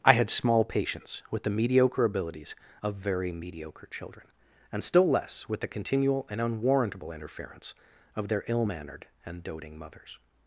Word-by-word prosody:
I 135 - +11
had 120 -1 +3
small 115 -2 +5
patience - - -3
with - - -4
the 105 - 0
mediocre 125 +4 +4
abilities 85 -8 -2 0.3
of 105 0 -2
very 95 -3 -3
mediocre 80 -2 -11
children, - - -12 0.4
and - - -4
still 180 +1 +7
less - - -1
with - - -3
the - - -4
continual 135 0 0
and 105 +2 -5
unwarrantable 115 -4 0
interference 75 -2 -11 0.4
of 105 -1 -4
their 105 -2 0
ill 115 0 +1
mannered 75 -9 -6 0.2
and 85 +1 -10
doting 80 -2 -10
mothers. 80 0 -15
105 Hz, 160 wpm, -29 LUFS, 85-120 Hz, 0.4 s, I